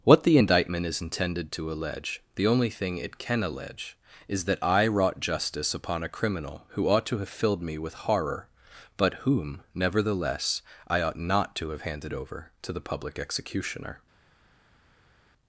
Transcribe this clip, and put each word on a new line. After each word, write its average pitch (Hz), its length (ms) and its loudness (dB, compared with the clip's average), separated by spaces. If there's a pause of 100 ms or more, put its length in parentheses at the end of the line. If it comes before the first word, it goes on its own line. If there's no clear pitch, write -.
What 151 200 10
the 156 160 8
indictment 87 480 4
is 82 160 -4
intended 85 500 -4
to 80 180 -6
allege, 78 540 -6 (140)
the 95 100 2
only 120 220 4
thing 92 280 -4
it - 200 -8
can 120 260 -2
allege, - 540 -8 (320)
is 95 160 -2
that 92 180 0
I 95 240 6
wrought 98 320 2
justice - 540 -4
upon 82 300 -4
a 82 120 -8
criminal 80 540 -4
who 92 180 -2
ought 104 200 4
to 120 100 -2
have 98 100 -4
filled 101 340 0
me 80 160 -4
with 78 160 -6
horror 80 540 -2 (480)
but 92 180 4 (120)
whom, 85 360 0 (120)
nevertheless, 90 880 0 (280)
I 87 120 2
ought 80 140 0
not 92 400 0
to 80 140 -6
have 76 140 -8
handed 76 300 -6
over 69 380 -10 (120)
to 92 100 -6
the 85 80 -6
public - 360 -6
executioner." - 840 -6 (1500)